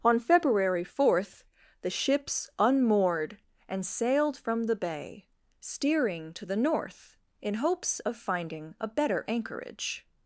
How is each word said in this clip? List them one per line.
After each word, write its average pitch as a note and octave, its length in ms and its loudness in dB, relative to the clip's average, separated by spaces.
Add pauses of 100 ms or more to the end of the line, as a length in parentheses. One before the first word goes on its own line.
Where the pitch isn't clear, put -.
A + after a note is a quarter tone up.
On A#3 140 6
February A3 640 4
fourth G#3 600 2 (380)
the F3+ 80 -2
ships - 640 -2
unmoored G#3 800 2 (300)
and F#3+ 180 -6
sailed C#4 520 0
from A#3 260 -4
the A3+ 140 0
bay, E3 500 -8 (320)
steering G3+ 760 -2
to - 100 -14
the F#3 120 -2
north B3 600 -2 (240)
in G#3 140 -4
hopes E4 440 -2
of A#3+ 160 -4
finding E3 640 -6
a A3 80 -4
better A3 400 0
anchorage. - 800 -4 (200)